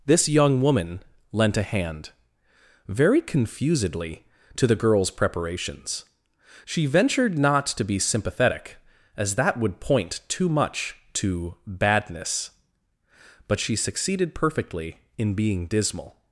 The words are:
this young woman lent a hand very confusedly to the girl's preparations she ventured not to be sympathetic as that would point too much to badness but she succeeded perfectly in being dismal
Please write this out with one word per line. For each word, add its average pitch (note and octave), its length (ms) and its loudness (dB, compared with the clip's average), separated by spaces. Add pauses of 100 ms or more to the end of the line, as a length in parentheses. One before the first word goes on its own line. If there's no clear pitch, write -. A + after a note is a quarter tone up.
this D#3+ 220 4
young C#3+ 340 4
woman F#2 420 0 (280)
lent G#2+ 260 2
a G#2+ 60 0
hand E2 480 -4 (760)
very D#3+ 340 4
confusedly A2 1040 -2 (300)
to - 100 2
the A#2 100 4
girl's G#2 360 2
preparations E2+ 920 -4 (600)
she D#3+ 200 -2
ventured G3+ 520 2
not C#3+ 300 2
to - 160 -4
be G2 160 0
sympathetic - 800 0 (380)
as G2+ 200 -2
that D3 220 0
would A2 220 0
point G#2+ 480 0
too F3+ 220 -2
much - 460 -2 (180)
to F2 420 -4 (100)
badness G2+ 840 -2 (960)
but G#2 120 0
she A2+ 160 -2
succeeded F#3 600 -4
perfectly F#2 640 -4 (180)
in G#2+ 160 0
being G2 320 0
dismal F#2 520 -2 (140)